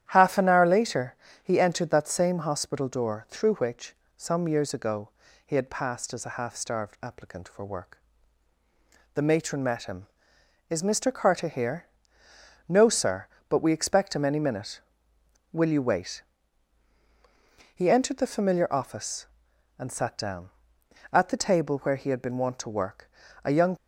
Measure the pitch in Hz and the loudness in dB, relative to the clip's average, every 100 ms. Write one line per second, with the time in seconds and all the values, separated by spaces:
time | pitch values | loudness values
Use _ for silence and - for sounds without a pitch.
0 | - 190 185 - 185 180 175 196 233 139 | 4 6 6 4 4 6 6 4 2 -2
1 | 127 _ - - - 170 180 - 165 151 | -4 _ -20 -14 0 2 2 2 2 2
2 | - - 180 180 156 147 - 135 131 131 | 2 0 0 0 -2 -4 -4 -4 -4 -2
3 | 117 107 - - 220 208 120 120 - _ | -4 -4 -10 0 0 2 -2 -4 -18 _
4 | _ _ - 170 170 151 147 131 113 107 | _ _ -4 -2 0 0 0 -4 -4 -4
5 | 104 _ _ _ _ 143 127 - 135 120 | -8 _ _ _ _ -2 -2 -6 -6 -6
6 | - 120 123 - 120 - - 117 104 _ | -10 -10 -10 -8 -8 -8 -6 -6 -6 _
7 | 123 - - 90 87 - 98 95 - - | -16 -16 -16 -16 -16 -14 -10 -10 -12 -20
8 | _ _ _ _ _ _ _ _ _ _ | _ _ _ _ _ _ _ _ _ _
9 | _ - 151 160 - 143 131 117 - 92 | _ -2 2 0 0 -4 -4 -4 -8 -12
10 | 104 _ _ _ _ _ _ 165 190 214 | -14 _ _ _ _ _ _ -4 -2 -2
11 | 262 - 208 175 165 135 120 160 _ _ | -2 2 2 2 -4 -4 -4 -6 _ _
12 | _ _ _ - - _ - 185 226 - | _ _ _ -20 -20 _ 2 6 6 6
13 | 110 95 - _ _ 147 160 156 - 196 | 0 -2 -8 _ _ 2 2 0 2 2
14 | 196 147 143 151 147 101 - - _ _ | 2 -2 0 0 -2 -4 -8 -16 _ _
15 | _ _ _ _ _ 160 165 147 123 92 | _ _ _ _ _ -2 2 2 2 -2
16 | 90 - _ _ _ _ _ _ _ _ | -4 -16 _ _ _ _ _ _ _ _
17 | _ _ _ _ _ _ - _ 180 240 | _ _ _ _ _ _ -20 _ 4 4
18 | 262 269 247 - 196 180 175 135 123 107 | 2 -4 -4 0 0 2 0 -2 -4 -10
19 | - - - _ _ _ _ - 127 - | -10 -12 -14 _ _ _ _ -12 -12 -4
20 | 117 - 107 90 92 _ _ _ _ - | -6 -4 -8 -8 -12 _ _ _ _ -20
21 | - 165 180 247 - 175 147 143 147 135 | 0 2 2 -4 0 0 2 -2 -2 -2
22 | 139 127 127 127 127 127 120 104 95 - | -2 -4 -4 -4 -4 -4 -6 -4 -4 -8
23 | _ _ - - - 147 180 180 | _ _ -20 -8 0 2 2 0